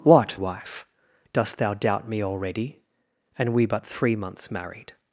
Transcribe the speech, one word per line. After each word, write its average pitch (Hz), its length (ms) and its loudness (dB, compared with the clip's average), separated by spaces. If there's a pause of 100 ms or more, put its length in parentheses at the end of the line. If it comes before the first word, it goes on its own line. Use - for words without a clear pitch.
What, 143 380 8
wife, - 520 -10 (480)
dost 113 240 0
thou 104 160 0
doubt 104 340 -2
me 107 160 -4
already, 98 560 -6 (560)
and 120 160 -2
we 120 140 2
but 104 200 -4
three 117 300 -2
months 95 340 -10
married? 90 440 -12 (180)